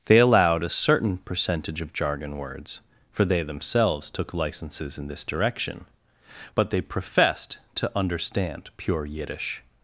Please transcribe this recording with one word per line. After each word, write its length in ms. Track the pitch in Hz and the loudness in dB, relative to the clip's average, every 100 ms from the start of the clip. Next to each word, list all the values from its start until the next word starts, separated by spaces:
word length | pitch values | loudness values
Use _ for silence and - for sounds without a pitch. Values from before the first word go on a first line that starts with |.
They 120 | - 110 | 8 8
allowed 460 | 123 107 87 82 | 10 8 6 2
a 60 | 82 | 0
certain 480 | - - 156 107 92 | 0 2 2 2 -2
percentage 640 | - 90 - 82 78 78 | -4 -4 -2 -2 -4 -8
of 120 | 80 | -8
jargon 440 | - 76 71 73 71 | -4 -4 -4 -6 -8
words, 440 | 67 67 76 - _ _ _ | -10 -10 -10 -12 _ _ _
for 140 | - | -2
they 180 | 95 90 | 2 2
themselves 640 | 76 73 - 120 107 76 - | 0 -6 -2 2 2 0 -6
took 240 | - 85 | -6 -4
licenses 640 | 85 78 - 78 - 73 76 | -2 -4 -4 -6 -6 -6 -8
in 100 | 71 | -8
this 160 | 73 | -6
direction, 600 | - 80 110 - - - - _ _ _ _ - - - | -6 -2 -2 -2 -8 -8 -16 _ _ _ _ -20 -4 -2
but 140 | 107 | 0
they 120 | 95 | 0
professed 760 | - 101 - - 127 - - - _ - | -2 -8 0 4 4 2 -8 -12 _ -4
to 160 | - 101 | -2 0
understand 760 | 95 85 - 107 90 73 - - | 0 -2 -2 -2 -2 -6 -14 -8
pure 280 | - 82 76 | -2 -2 -2
Yiddish. 580 | 76 71 73 - - _ _ | -6 -8 -6 -8 -10 _ _